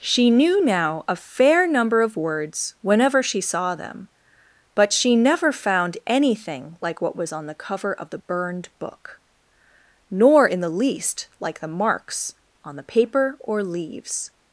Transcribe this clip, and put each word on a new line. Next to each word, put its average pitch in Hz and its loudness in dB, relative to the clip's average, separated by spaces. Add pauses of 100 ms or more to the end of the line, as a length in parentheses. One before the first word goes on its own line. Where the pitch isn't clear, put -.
She 240 4
knew 339 4
now 165 0
a 185 -2
fair 311 2
number 226 0
of 220 -2
words 156 -6
whenever 254 2
she - -4
saw 180 -4
them - -14 (640)
but 208 4
she 247 2
never 285 4
found 180 -2 (100)
anything 208 -2
like 170 -6
what 175 -4
was 170 -6
on 156 -10
the 151 -12
cover 196 -8
of - -12
the 185 -10
burned 180 -6 (100)
book, - -14 (920)
nor 247 6
in 180 -2
the 175 -4
least 180 -4 (140)
like 165 -8
the 160 -10
marks - -4 (280)
on 143 -16
the 135 -14
paper 269 0
or 208 -4
leaves. - -8 (220)